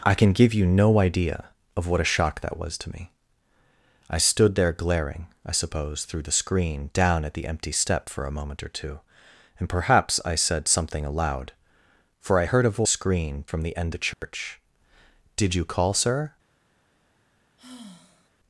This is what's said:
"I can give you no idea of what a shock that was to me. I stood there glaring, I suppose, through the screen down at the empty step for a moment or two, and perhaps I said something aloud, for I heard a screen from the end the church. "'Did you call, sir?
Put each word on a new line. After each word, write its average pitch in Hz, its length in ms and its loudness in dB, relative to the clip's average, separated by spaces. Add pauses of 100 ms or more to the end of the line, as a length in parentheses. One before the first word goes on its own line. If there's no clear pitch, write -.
"I 98 120 4
can 101 180 6
give 117 200 6
you 104 120 2
no 101 340 6
idea 90 520 0 (260)
of 87 100 -4
what 87 140 2
a 82 100 0
shock 78 300 -2
that - 160 -8
was 82 220 -8
to - 120 -12
me. - 200 -14 (960)
I 82 80 -4
stood 104 380 4
there 87 180 4
glaring, 82 540 -2 (180)
I - 60 -8
suppose, 73 540 -4
through 78 180 -8
the 78 80 -6
screen 80 640 -2
down 87 300 2
at 73 100 -8
the - 140 -8
empty 80 240 -6
step - 380 -2
for 73 160 -8
a 69 60 -6
moment 73 320 -8
or - 40 -12
two, 71 320 -12 (600)
and 87 100 -4
perhaps 90 560 2
I 85 100 -2
said 78 320 0
something 78 380 0
aloud, 71 480 -4 (680)
for 95 200 2
I 87 60 2
heard 123 220 2
a 113 200 0
screen 78 600 -2
from 82 180 -4
the 82 140 -4
end 85 180 -4
the - 80 -10
church. - 600 -10 (760)
"'Did 92 180 0
you 87 100 0
call, 90 280 0
sir? 139 400 -2 (2250)